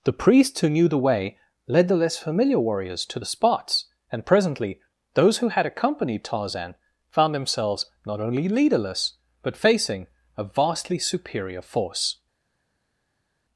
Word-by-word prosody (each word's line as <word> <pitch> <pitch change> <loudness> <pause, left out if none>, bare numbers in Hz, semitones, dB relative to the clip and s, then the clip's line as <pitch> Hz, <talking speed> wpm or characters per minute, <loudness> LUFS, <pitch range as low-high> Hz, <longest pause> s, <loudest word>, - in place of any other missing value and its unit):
The - - +1
priests 270 +1 +5
who 165 - +3
knew 165 +3 +4
the 155 -4 0
way 125 -8 0 0.3
led 175 +2 +4
the 195 - +3
less 165 -1 +1
familiar 230 - +1
warriors 95 -6 -3
to - - -8
the - - -7
spots - - +1 0.2
and 115 -2 -7
presently 170 - +2 0.4
those 205 +5 +5
who 240 - +1
had - - +1
accompanied 235 - -2
Tarzan 95 -6 -6 0.4
found 155 -1 +3
themselves 110 -7 -2 0.2
not 105 0 -6
only 125 +9 -2
leaderless 195 - +1 0.3
but - - -5
facing 215 - +2 0.3
a 105 - -6
vastly 165 - -1
superior 95 - -4
force. - - -3
150 Hz, 140 wpm, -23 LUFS, -, 0.4 s, priests